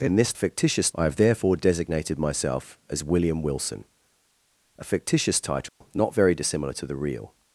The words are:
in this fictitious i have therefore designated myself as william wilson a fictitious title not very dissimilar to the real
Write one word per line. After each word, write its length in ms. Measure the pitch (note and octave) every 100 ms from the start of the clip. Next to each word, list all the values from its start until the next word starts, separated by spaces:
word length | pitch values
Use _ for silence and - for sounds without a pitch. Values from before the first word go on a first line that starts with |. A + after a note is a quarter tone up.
in 140 | C3+
this 200 | G2 A#2
fictitious 560 | - F#2 - E3 - F2+
i 80 | -
have 140 | D#2+ C#2
therefore 400 | A2 A2+ G2 F2
designated 600 | F#2+ E2+ D#2+ D#2 D#2 D2
myself 640 | D2+ C#2+ D2+ C2 - - _
as 140 | D2
william 400 | D2 F2 E2+ D#2+
wilson 440 | D2+ C2+ - G#1 G#1 _ _ _ _ _ _ _ _ -
a 60 |
fictitious 560 | - F#2+ - D#3+ - -
title 480 | - C2+ - _ -
not 220 | - A2
very 180 | - F#2+
dissimilar 400 | D#2 D2 D2+ C#2
to 120 | - C2+
the 80 |
real 400 | C#2 D2 A#1+ G1+ _ _